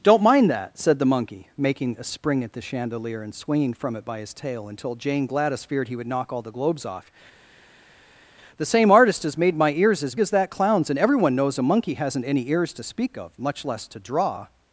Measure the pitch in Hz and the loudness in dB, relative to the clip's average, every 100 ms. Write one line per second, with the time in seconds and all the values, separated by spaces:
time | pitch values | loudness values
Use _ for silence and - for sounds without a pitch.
0 | 202 214 214 277 208 110 95 - - 143 | 8 8 8 6 4 2 -6 0 2 4
1 | 135 131 113 98 - - 139 135 127 110 | 2 2 -2 -12 -16 -4 -2 -2 -4 -6
2 | 120 - 156 139 117 123 - 127 120 117 | -10 -6 -2 -2 -4 -10 -8 -6 -6 -8
3 | 117 113 107 - - 147 139 117 135 110 | -8 -10 -10 -12 -4 -2 -2 -4 -8 -8
4 | - 110 107 - 143 120 104 104 131 117 | -10 -12 -12 -12 -10 -10 -12 -10 -10 -6
5 | 143 143 131 139 147 127 - 139 117 120 | -4 -2 -2 -2 -2 -4 -4 -6 -4 -8
6 | 120 127 127 123 113 113 147 160 117 92 | -6 -6 -6 -8 -10 -4 -4 -2 -8 -12
7 | - _ - _ _ _ _ _ _ _ | -16 _ -20 _ _ _ _ _ _ _
8 | _ _ _ - - - 156 226 214 208 | _ _ _ -20 -20 -10 0 4 8 8
9 | 247 - 156 147 180 156 151 147 208 180 | 8 2 -4 0 0 4 0 4 2 2
10 | 139 120 202 196 190 - 196 214 151 139 | -2 -2 0 0 0 0 2 2 2 2
11 | 208 277 156 127 139 131 127 214 - 143 | 2 2 2 2 0 0 0 0 0 -4
12 | 143 127 123 139 123 165 170 - 113 - | -4 -4 -2 -2 0 -2 -2 -6 -12 -6
13 | 247 - 85 - 131 - 147 110 - 110 | -6 -6 -14 -8 -8 -6 -8 -8 -10 -16
14 | 95 147 185 98 107 _ _ | -6 -2 -2 -4 -14 _ _